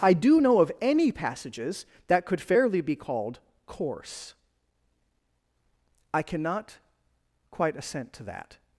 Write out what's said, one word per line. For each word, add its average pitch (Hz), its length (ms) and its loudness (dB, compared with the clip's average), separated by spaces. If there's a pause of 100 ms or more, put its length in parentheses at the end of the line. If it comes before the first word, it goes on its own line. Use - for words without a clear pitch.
"I 190 120 6
do 262 280 6
know 254 180 6
of 160 120 4 (100)
any 294 300 2
passages 127 720 -8 (220)
that 180 180 2
could 180 160 -2
fairly 220 400 2
be 147 140 -4
called 120 440 -6 (280)
coarse." - 680 -10 (1800)
"I 156 100 0
cannot 170 560 -6 (720)
quite 160 240 -2
assent 135 380 -12
to - 100 -18
that." - 340 -14 (200)